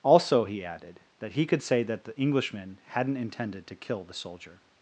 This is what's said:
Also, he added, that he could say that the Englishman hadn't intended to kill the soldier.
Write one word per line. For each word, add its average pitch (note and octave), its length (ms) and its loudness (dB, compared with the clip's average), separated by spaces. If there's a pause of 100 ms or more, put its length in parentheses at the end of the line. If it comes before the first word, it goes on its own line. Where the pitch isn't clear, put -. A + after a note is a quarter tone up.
Also, C#3 420 6
he G2 200 -6
added, E2+ 340 -12 (200)
that G#2+ 140 -10
he - 120 0
could B2 180 0
say A#2+ 200 2
that G#2+ 220 -4
the A2+ 140 -12
Englishman A#2 720 -2
hadn't C3 300 -2
intended G#2+ 500 -6
to G2 80 -14
kill G2+ 280 -6
the F2 100 -18
soldier. F2 480 -14 (200)